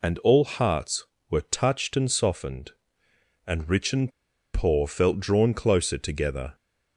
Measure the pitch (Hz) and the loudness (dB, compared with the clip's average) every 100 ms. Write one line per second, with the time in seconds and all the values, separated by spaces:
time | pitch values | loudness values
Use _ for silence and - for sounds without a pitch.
0 | 87 85 110 139 143 - 117 78 - - | -2 2 4 6 4 0 0 0 -4 -10
1 | - _ _ 78 - - 127 139 - 139 | -10 _ _ -4 -2 -2 0 -2 -4 -2
2 | 131 - 104 - 69 65 - _ _ _ | 0 0 0 -2 -10 -10 -14 _ _ _
3 | _ _ _ _ - 85 78 98 - 135 | _ _ _ _ -6 -4 0 0 0 -2
4 | 131 _ _ _ _ - 92 73 71 - | -2 _ _ _ _ -2 2 2 0 2
5 | 92 92 95 101 117 113 117 92 - 71 | 2 2 0 2 2 2 2 2 0 -6
6 | - 76 73 67 65 - _ _ _ | -6 -4 -4 -4 -10 -14 _ _ _